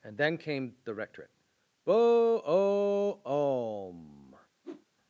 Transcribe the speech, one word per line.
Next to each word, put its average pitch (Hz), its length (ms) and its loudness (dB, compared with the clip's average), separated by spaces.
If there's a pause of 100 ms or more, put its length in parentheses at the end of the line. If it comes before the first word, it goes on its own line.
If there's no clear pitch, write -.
And 107 140 -14
then 151 220 0
came 135 440 -6
the 113 120 -8
rectorate 98 340 -12 (560)
Bo 233 600 4
o 202 800 2
om! 98 1120 -4 (680)